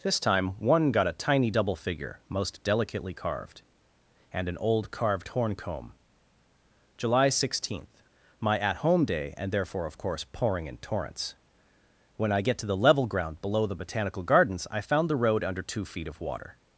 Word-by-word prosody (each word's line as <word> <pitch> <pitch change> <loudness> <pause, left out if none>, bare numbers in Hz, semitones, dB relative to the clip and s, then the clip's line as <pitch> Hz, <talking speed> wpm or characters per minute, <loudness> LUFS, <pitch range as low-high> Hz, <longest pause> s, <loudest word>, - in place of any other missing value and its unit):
This 195 -1 +3
time 95 +1 +1
one 150 +6 +5
got 115 - +4
a - - 0
tiny 135 -6 +2
double 105 -3 +1
figure, 80 -4 -7
most 95 0 -4
delicately 105 -3 -1
carved, - - -7 0.7
and 90 0 -3
an 90 -1 -4
old 110 -1 0
carved 100 -6 -1
horn 115 -5 -1
comb. - - -9 1.0
July 125 +3 +4
sixteenth. 135 -1 -1 0.4
My 105 -1 +2
"At 100 -3 +1
Home" 165 0 +4
day 70 - -3
and 95 +1 -5
therefore, 100 -3 -2
of - - -11
course, - - -4
pouring 90 -4 -2
in 65 -4 -11
torrents. - - -5 0.8
When 110 -1 0
I 100 0 +3
get 125 +5 +1
to 110 - -5
the 100 -2 0
level 135 +5 +7
ground 85 -6 -4
below 110 +2 0
the 100 - -5
Botanical 95 +1 -4
Gardens 90 +1 +4
I 105 -1 -2
found 155 +8 +2
the 150 - +2
road 110 -2 +3
under 95 0 -3
two 105 -4 -5
feet 85 -3 -9
of 80 - -12
water. - - -8
105 Hz, 180 wpm, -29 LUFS, 95-120 Hz, 1.0 s, level